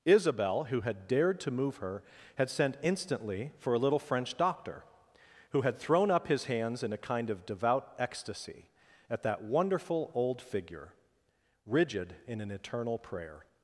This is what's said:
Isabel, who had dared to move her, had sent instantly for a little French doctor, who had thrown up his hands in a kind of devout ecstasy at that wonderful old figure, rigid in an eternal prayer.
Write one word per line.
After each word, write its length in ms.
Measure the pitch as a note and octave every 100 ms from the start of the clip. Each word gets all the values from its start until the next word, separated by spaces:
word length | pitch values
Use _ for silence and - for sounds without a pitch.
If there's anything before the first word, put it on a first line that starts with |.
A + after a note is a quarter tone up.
Isabel, 600 | - G#3 E3+ A#2 G2 G#2
who 160 | C#3 C3
had 260 | A2 G2+ F#2+
dared 320 | B2+ F3 F#3
to 100 | -
move 260 | B2 C#3 -
her, 260 | F#2 G2 - - -
had 140 | - C3
sent 280 | - C#3 C3
instantly 680 | D#3+ F#3+ - A#2+ A2 F#2+ C#3 -
for 160 | C3
a 60 | A#2
little 200 | C#3 D3
French 360 | - B2+ B2 -
doctor, 460 | F3 E3 - - - - _ _ - - -
who 100 | C#3+
had 160 | B2+ -
thrown 320 | - E3 G3+
up 180 | E3+ -
his 180 | C3+
hands 380 | - A#2 A2+ A#2+
in 80 | A#2
a 60 | G#2
kind 320 | - A#2+ A2+
of 160 | G2
devout 480 | F2+ G2+ A#2 C3+ - -
ecstasy 680 | B2 - - G2+ - - - _ _ - _
at 140 | A2+
that 180 | A2 G#2
wonderful 720 | G#2+ C#3+ F#3+ F#3 - E3 D3+
old 260 | B2 B2+ B2
figure, 540 | - G2+ E2+ E2 D2 _ _ _ _ _ _ _ -
rigid 500 | C3+ E3 G#2 F2+ E2+ -
in 140 | A2+
an 100 | G#2
eternal 480 | G2 - B2 A#2 A#2
prayer. 480 | - F#2+ D#2+ D#2 - _